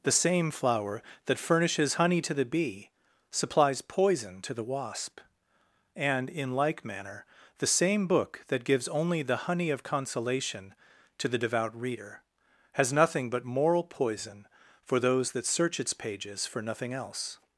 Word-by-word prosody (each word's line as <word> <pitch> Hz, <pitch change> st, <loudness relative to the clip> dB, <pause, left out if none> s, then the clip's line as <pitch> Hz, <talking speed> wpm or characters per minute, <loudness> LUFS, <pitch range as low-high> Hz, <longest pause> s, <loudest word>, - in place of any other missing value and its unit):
The -, -, +2 dB
same 170 Hz, -1 st, +5 dB
flower 115 Hz, -6 st, -1 dB, 0.2 s
that -, -, +2 dB
furnishes 165 Hz, -4 st, +3 dB
honey 170 Hz, 0 st, +4 dB
to 165 Hz, -, -2 dB
the 140 Hz, -3 st, +1 dB
bee 120 Hz, -, -3 dB, 0.4 s
supplies 140 Hz, -4 st, +3 dB
poison 125 Hz, -, +1 dB
to -, -, -5 dB
the 115 Hz, -, -6 dB
wasp; 135 Hz, +3 st, -6 dB, 0.8 s
and, 130 Hz, -2 st, +1 dB
in 135 Hz, -6 st, -5 dB
like 150 Hz, +3 st, 0 dB
manner, 100 Hz, -1 st, -10 dB, 0.3 s
the -, -, -2 dB
same 195 Hz, +2 st, +5 dB
book 175 Hz, -, +1 dB
that 130 Hz, -2 st, -1 dB
gives 135 Hz, -1 st, +2 dB
only 155 Hz, +1 st, 0 dB
the 125 Hz, +5 st, -2 dB
honey 175 Hz, -3 st, 0 dB
of 135 Hz, -3 st, -3 dB
consolation 125 Hz, -7 st, -3 dB, 0.4 s
to -, -, -1 dB
the 125 Hz, 0 st, -1 dB
devout 115 Hz, -1 st, -1 dB
reader 120 Hz, -1 st, -8 dB, 0.5 s
has 135 Hz, -1 st, +3 dB
nothing 160 Hz, -4 st, +4 dB
but 125 Hz, +1 st, -3 dB
moral 155 Hz, +8 st, +3 dB
poison 105 Hz, -, -5 dB, 0.4 s
for 130 Hz, -2 st, +1 dB
those 125 Hz, 0 st, +2 dB
that 125 Hz, -, -3 dB
search 170 Hz, -3 st, +2 dB
its 120 Hz, -, 0 dB
pages 100 Hz, 0 st, -5 dB
for 125 Hz, -, -6 dB
nothing 120 Hz, +3 st, -6 dB
else. 130 Hz, -2 st, -6 dB
130 Hz, 155 wpm, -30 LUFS, 115-160 Hz, 0.8 s, same